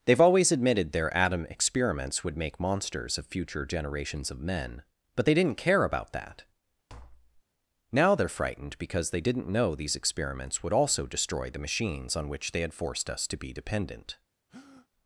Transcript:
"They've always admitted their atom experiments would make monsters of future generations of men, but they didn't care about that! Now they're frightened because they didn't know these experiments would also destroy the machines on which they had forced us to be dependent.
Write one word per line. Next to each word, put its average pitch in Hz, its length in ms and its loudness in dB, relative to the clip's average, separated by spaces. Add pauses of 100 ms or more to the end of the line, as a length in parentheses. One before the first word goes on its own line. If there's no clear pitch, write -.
"They've 131 220 10
always 185 240 6
admitted 120 420 4
their 80 220 0
atom 90 300 4
experiments 78 760 -2
would 80 140 -4
make 80 220 -6
monsters 87 580 -2
of 76 100 -8
future 78 380 -4
generations 73 640 -4
of 65 100 -10
men, 67 420 -6 (320)
but 123 100 0
they 156 100 6
didn't 165 220 4
care 180 260 2
about 73 300 -2
that! - 320 -12 (1500)
Now 175 240 6
they're 98 140 2
frightened 67 480 -4
because 85 340 -2
they 87 100 -2
didn't 120 260 -2
know 98 280 2
these 73 200 -4
experiments 67 680 -4
would 85 100 0
also 120 340 2
destroy 64 420 -4
the 67 100 -10
machines 73 580 -4
on 78 100 -4
which 71 240 -6
they 87 100 -2
had 82 120 -4
forced - 360 -6
us - 200 -6
to - 80 -4
be 65 160 -10
dependent. - 680 -6 (880)